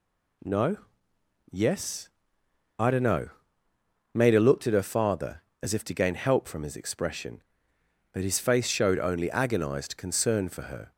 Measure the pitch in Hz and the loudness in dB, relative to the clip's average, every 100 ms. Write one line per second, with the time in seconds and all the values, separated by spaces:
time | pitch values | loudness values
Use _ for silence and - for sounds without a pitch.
0 | _ _ _ _ - 98 131 208 - _ | _ _ _ _ -2 0 0 -2 -12 _
1 | _ _ _ _ _ 92 113 190 - - | _ _ _ _ _ 0 0 0 -6 -10
2 | - _ _ _ _ _ _ - 117 127 | -14 _ _ _ _ _ _ 0 2 2
3 | 123 82 58 - _ _ _ _ _ _ | 2 0 -2 -14 _ _ _ _ _ _
4 | _ 113 120 107 117 - 127 104 92 117 | _ 4 6 8 6 4 2 0 0 0
5 | 107 90 64 - _ _ 95 107 - 87 | 0 0 -6 -10 _ _ -4 -4 -4 0
6 | 92 87 131 131 - 80 73 - - - | 0 0 0 0 0 -8 -8 -10 -12 -6
7 | 85 - 62 55 _ _ _ _ _ _ | -6 -6 -12 -14 _ _ _ _ _ _
8 | _ 98 95 - - 123 113 - 104 92 | _ -6 -2 -2 2 0 0 0 2 2
9 | 90 87 85 - 131 104 73 69 - - | 0 -2 -2 -2 0 0 -2 -4 -8 -10
10 | 92 - 120 110 92 - 65 64 52 | -6 -2 0 0 -2 -8 -12 -12 -14